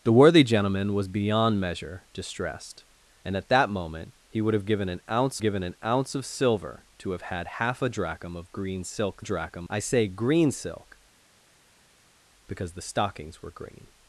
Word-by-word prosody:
The 115 - +5
worthy 155 +6 +11
gentleman 100 -4 +1
was 100 -1 -1
beyond 105 +2 +2
measure 90 -3 -6
distressed, - - -9 0.4
and 95 +1 -4
at 95 - -8
that 130 -5 +6
moment 85 -5 -8
he 110 - -3
would 110 0 +2
have 100 -3 -2
given 100 -3 0
an 90 0 -7
ounce 120 0 0
given 100 -3 -1
an 90 - -7
ounce 130 +5 0
of 135 -3 -4
silver 120 - -1
to 95 - -7
have 90 - -6
had 85 -2 -7
half 125 +2 -3
a 130 - +2
drachm 90 -6 -6
of 85 +2 -14
green 95 -2 -7
silk 100 +3 -5
drachm; 90 -5 -7
I 105 - -3
say 115 0 +2
green 135 - +3
silk, - - -10 1.5
because 85 -3 -9
the - - -12
stockings 75 +1 -4
were - - -14
green. - - -17
100 Hz, 175 wpm, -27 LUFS, 90-115 Hz, 1.5 s, worthy